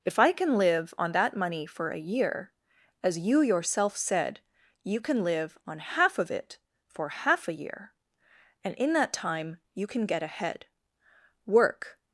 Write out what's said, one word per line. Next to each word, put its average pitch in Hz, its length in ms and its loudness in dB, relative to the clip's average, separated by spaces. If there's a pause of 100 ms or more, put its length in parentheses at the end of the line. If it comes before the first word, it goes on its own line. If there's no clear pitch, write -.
If - 140 -2
I 269 140 8
can 339 260 0
live 170 400 2
on 170 140 -2
that 185 260 0
money 170 280 -4
for 160 240 -6
a - 80 -6
year, 185 540 -2 (520)
as 180 160 0
you 233 220 4
yourself 208 540 2
said, - 440 -2 (440)
you 208 160 -2
can 233 240 0
live 160 340 -2 (100)
on 156 120 -10
half 349 380 0
of 180 140 -2
it - 260 -8 (300)
for 151 220 -8
half - 380 -2
a 170 60 -4
year, - 400 -12 (720)
and 190 120 -4
in 294 180 0
that 302 200 2
time 160 460 -6 (140)
you 196 140 -4
can 226 180 0
get 165 180 -2
ahead. - 420 -6 (800)
Work." - 540 4 (140)